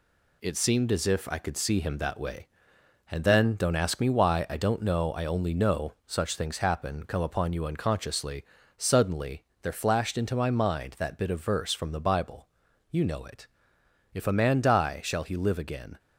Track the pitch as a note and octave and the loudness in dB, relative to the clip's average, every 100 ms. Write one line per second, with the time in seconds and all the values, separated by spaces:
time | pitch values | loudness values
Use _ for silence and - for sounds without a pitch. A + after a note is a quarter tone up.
0 | _ _ _ _ F#2 D#2+ - A#2+ A#2+ F#2+ | _ _ _ _ -6 0 2 2 2 2
1 | G2 F#2+ - D#2+ - D2+ - G2+ D#2+ D2 | 2 0 0 -6 -6 -4 0 0 0 -2
2 | D2+ - C#2 - - _ _ _ _ _ | -4 -4 -8 -8 -16 _ _ _ _ _
3 | _ E2+ F2 G#2+ A2+ G#2+ F2 E2 E2+ - | _ 0 6 6 6 2 0 2 0 0
4 | B2 A#2+ F#2 E2 - D#2 G2 A2+ G#2 E2+ | 0 4 4 4 -2 0 0 0 0 0
5 | E2 - D#2+ F2+ F2 E2+ G#2+ D#2 D2 - | 0 -2 -2 0 0 2 2 2 -2 -10
6 | _ - E2+ - D#2+ - F#2+ E2+ C#2+ D2+ | _ -4 -2 -4 -6 0 0 0 -4 -8
7 | - F#2 E2 - E2+ E2+ D#2 D#2 A2+ G#2+ | -4 -2 -2 0 0 0 -4 -2 0 0
8 | - - C#2+ C#2 - _ _ _ - B2+ | -2 -6 -6 -10 -12 _ _ _ 4 4
9 | G2 D#2 C#2 C2+ _ _ F2+ - A2 A2+ | 4 -2 -6 -10 _ _ -8 -2 2 2
10 | A#2 - A2+ B2 B2 A#2+ G#2+ D#2 C2 - | 0 -4 -2 -2 0 2 2 0 -6 -6
11 | D2 - F#2 E2+ - G2+ - - D#2+ D#2+ | -6 -4 -4 -2 0 -2 -2 -6 -4 -2
12 | F2 F#2 F2 - _ _ _ _ _ E3 | 0 0 0 -12 _ _ _ _ _ -2
13 | A2 C#2 - - - _ _ _ _ _ | -2 -4 -10 -18 -20 _ _ _ _ _
14 | _ F#2+ G#2 G2+ A#2 C3+ B2+ A2 D2 C#2 | _ -6 0 2 2 4 4 4 2 -4
15 | - F2 D#2 F2+ G2 E2+ D2+ C#2+ A1+ - | -6 -4 -4 0 0 0 -4 -8 -10 -16
16 | _ | _